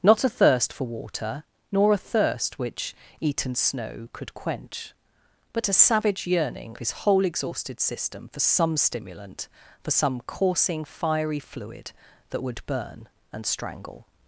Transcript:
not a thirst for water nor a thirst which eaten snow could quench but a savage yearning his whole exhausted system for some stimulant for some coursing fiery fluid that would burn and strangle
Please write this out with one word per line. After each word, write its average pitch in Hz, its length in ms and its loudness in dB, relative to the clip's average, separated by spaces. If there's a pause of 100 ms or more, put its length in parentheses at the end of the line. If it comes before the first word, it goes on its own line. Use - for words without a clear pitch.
not 214 200 6
a 254 60 2
thirst 139 440 4
for 131 140 -4
water 117 560 -8 (280)
nor 208 220 4
a 202 40 2
thirst 147 600 -2
which - 380 -6 (240)
eaten 139 360 -2
snow 117 580 0
could - 200 -12
quench - 640 -8 (580)
but 226 160 -2
a 190 40 2
savage 214 520 6
yearning 120 540 -2
his - 120 -4
whole 196 340 2
exhausted - 560 -4
system - 500 -4
for - 80 -10
some 165 380 4
stimulant 101 720 -4 (340)
for - 100 -4
some 131 300 2
coursing 170 640 0
fiery 156 540 -2
fluid 107 520 -12 (380)
that 120 140 -6
would 123 260 -6
burn 117 400 -6 (260)
and 113 140 -8
strangle - 580 -8 (220)